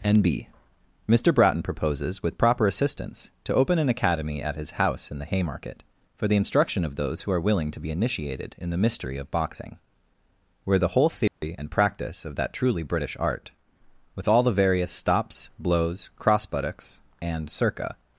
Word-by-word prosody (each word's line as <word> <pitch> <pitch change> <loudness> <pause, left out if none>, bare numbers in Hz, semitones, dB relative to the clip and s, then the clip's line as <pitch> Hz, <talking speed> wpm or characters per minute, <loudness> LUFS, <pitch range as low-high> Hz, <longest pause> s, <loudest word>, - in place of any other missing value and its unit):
N 105 0 +5
B. 85 -7 -1 0.6
Mister 115 +9 +6
Broughton 120 -7 +5
proposes, 80 +5 -3
with 85 - -3
proper 115 -1 +4
assistance, 105 +9 0
to - - -2
open 155 +7 +3
an 155 -3 +2
academy 80 - 0
at 75 +1 -4
his 75 -1 -5
house - - -1
in 70 - -8
the 70 - -8
Haymarket, 85 -5 -4 0.3
for 105 - -1
the 105 - +3
instruction 105 - +2
of 75 -4 -5
those 70 -2 -3
who - - -4
are 90 - +2
willing 85 -4 +1
to 75 - -9
be 80 - -6
initiated 80 - -3
in 85 - -6
the 85 - -2
mystery 100 - +2
of 70 0 -9
boxing: - - -4 0.9
where 95 -1 +3
the 90 -1 0
whole - - +6
theory 80 +2 -3
and 75 -2 -9
practice 105 -2 0
of - - -9
that - - -2
truly 125 -9 0
British 75 - -3
art, - - -3 0.6
with - - -9
all 110 +3 +7
the 125 0 +2
various 95 -3 +2
stops, - - +2
blows, 85 +1 -1
cross 105 -1 +3
buttocks, - - -6 0.2
and 80 -3 -5
circa. - - -1
90 Hz, 180 wpm, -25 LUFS, 80-110 Hz, 0.9 s, all